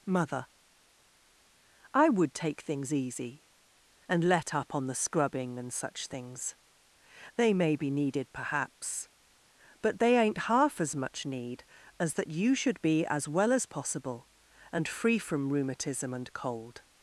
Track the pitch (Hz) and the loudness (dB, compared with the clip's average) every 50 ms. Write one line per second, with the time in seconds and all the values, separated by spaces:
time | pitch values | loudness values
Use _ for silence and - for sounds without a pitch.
0 | _ 196 185 180 160 - 143 127 131 _ _ _ _ _ _ _ _ _ _ _ | _ 2 2 2 2 2 -2 -6 -6 _ _ _ _ _ _ _ _ _ _ _
1 | _ _ _ _ _ _ _ _ _ _ _ _ _ _ _ _ - - - 262 | _ _ _ _ _ _ _ _ _ _ _ _ _ _ _ _ -20 0 4 6
2 | 311 330 247 185 170 131 _ - 170 156 147 - - - 151 139 139 123 151 139 | 6 6 6 4 4 2 _ -4 -4 -4 -4 -4 -6 -6 -4 -4 -2 -2 0 0
3 | 131 127 120 - 127 120 135 - _ _ _ _ _ _ _ _ _ _ _ _ | -2 -2 -6 -6 -8 -8 -8 -14 _ _ _ _ _ _ _ _ _ _ _ _
4 | _ - 185 170 165 180 185 170 - - - 147 123 _ - 143 135 131 127 - | _ 0 0 2 4 4 4 2 2 -2 -4 -4 -4 _ -4 -4 -2 -2 -4 -4
5 | - - - 165 143 135 - 135 127 123 123 123 123 123 - - - 131 - - | -4 -2 2 2 2 2 0 -4 -6 -6 -8 -10 -10 -8 -8 -8 -8 -8 -8 -10
6 | - - - 131 123 123 127 123 - - - _ _ _ _ _ _ _ _ _ | -10 -8 -10 -10 -10 -12 -12 -10 -10 -12 -12 _ _ _ _ _ _ _ _ _
7 | _ _ - - - - _ - 240 226 202 185 175 156 156 139 151 139 139 143 | _ _ -20 -20 -20 -6 _ 2 4 4 6 4 4 4 4 2 0 0 0 2
8 | 147 139 - 139 131 _ - - 123 - - 143 131 - _ _ - - - - | 0 2 0 -2 -4 _ -8 -8 -6 -2 -2 -2 -2 -4 _ _ -10 -8 -8 -8
9 | - _ _ _ _ _ _ _ _ _ _ _ - - - _ - 220 - 190 | -10 _ _ _ _ _ _ _ _ _ _ _ -20 -20 -14 _ -2 -2 0 2
10 | 233 233 247 240 226 214 180 175 - - 226 254 294 294 - - 170 143 - 143 | 4 4 6 6 4 2 2 -2 0 2 4 4 4 2 2 -2 -4 -2 -2 -4
11 | 127 - - - - 143 135 127 120 120 123 - - _ - - - - _ _ | -4 -4 -6 -8 -8 -6 -6 -6 -8 -10 -10 -12 -14 _ -20 -20 -20 -20 _ _
12 | 180 156 - - - - 156 160 202 247 269 - - 269 202 - - 160 160 156 | -2 -2 0 -4 -4 -4 -2 0 2 2 2 4 2 0 0 2 2 2 4 4
13 | 165 - - 147 - 151 147 180 208 233 262 247 - _ - 147 135 - - 147 | 2 0 -2 -4 -4 -2 0 2 4 4 4 2 0 _ -8 -8 -6 -6 -6 -6
14 | - 135 120 117 - _ _ _ _ _ _ - - - - 170 156 - - - | -6 -8 -10 -10 -12 _ _ _ _ _ _ -20 -16 -6 -4 -4 -4 -4 -4 0
15 | - 233 233 214 - - 170 143 139 139 143 143 139 131 127 - - 147 131 - | 2 2 2 2 0 -2 -2 -2 0 0 0 0 0 0 -4 -4 -4 -6 -4 -4
16 | - 127 127 123 127 - _ - - 131 120 113 113 117 120 - - _ _ _ | -6 -6 -6 -6 -8 -10 _ -6 -6 -4 -6 -6 -10 -14 -18 -20 -20 _ _ _